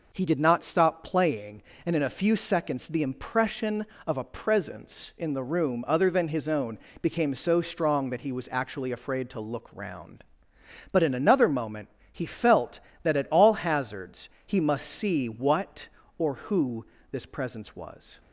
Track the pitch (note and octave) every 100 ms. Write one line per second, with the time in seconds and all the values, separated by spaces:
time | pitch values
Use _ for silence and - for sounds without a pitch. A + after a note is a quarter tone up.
0 | _ - F3 C#3+ D#3+ E3 - F#3 D#3+ -
1 | - F#3 F3+ A2 G#2 G#2+ - - E3+ E3
2 | C3+ - G3+ G#3+ - F3+ - B2+ - D#3+
3 | C#3 C3 - A3+ G#3+ - G#3+ G#3+ G#3+ -
4 | - C3+ B2 - - G#3+ C#3 G#2+ - -
5 | - - E3 C3+ B2+ F3 D3+ A#2+ A#2+ D#3+
6 | F#3 F3+ E3 D#3 C#3 D3+ A#2+ G#2+ - -
7 | E3 - D3 B2+ F3 E3+ E3 - D#3 D3
8 | C3+ A#2+ C#3+ B2+ - B2+ C3 - C3 A#2+
9 | - C3 B2+ B2 G#2+ A#2 - G2 G2 F#2
10 | E2 G2+ - _ _ _ - - - F#3
11 | D#3+ B2+ D3+ B3+ G#3+ C3+ A2 G#2+ G#2 _
12 | _ - E3+ - A#3+ F#3 A#2+ - - _
13 | E3 C#3+ - D#3+ G#3+ G#3 F3+ D3 A#2 G#2
14 | F2+ - - _ - G3+ D3+ C#3 - -
15 | G#3 D#3+ A#2+ G#2+ C3+ D#3+ - - - _
16 | _ - D#3 C3 - G3 C3 A2+ - _
17 | _ C3 - - B2+ A2+ G#2 - D#2+ E2
18 | - - _